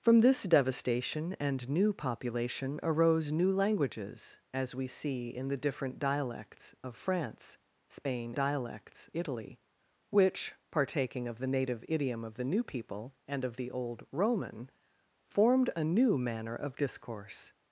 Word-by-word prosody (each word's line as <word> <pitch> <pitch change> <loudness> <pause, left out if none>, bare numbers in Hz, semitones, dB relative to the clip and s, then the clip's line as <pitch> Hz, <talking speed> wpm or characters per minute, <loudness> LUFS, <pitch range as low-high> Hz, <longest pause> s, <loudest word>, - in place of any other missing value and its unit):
From 230 -1 +9
this 255 +2 +6
devastation 140 0 +2
and 135 -6 -2
new 195 +9 +4
population 125 - -3
arose 160 -1 +4
new 175 +5 +4
languages, 190 - -1
as 130 -1 -2
we 130 +1 -3
see 130 -2 -4
in 130 +3 -5
the 140 - 0
different 135 -1 -3
dialects 140 -3 -3
of 130 -2 -8
France, 180 +4 -4 0.3
Spain 120 -4 -4
dialects 135 -6 -3
Italy; 140 - -5 0.5
which, 190 -2 +4 0.2
partaking 135 -4 0
of 115 -1 -7
the 130 - -3
native 130 -3 0
idiom 130 -8 -1
of 110 +1 -10
the 125 - -2
new 200 - +1
people 120 - -8
and 140 -2 -2
of 120 -2 -3
the 125 -1 -5
old 120 -2 -6
Roman, 175 - -1 0.5
formed 250 +5 +5
a 160 - 0
new 205 - +5
manner 115 -2 -3
of 145 0 -5
discourse. 115 -7 -5
135 Hz, 140 wpm, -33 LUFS, 125-160 Hz, 0.5 s, From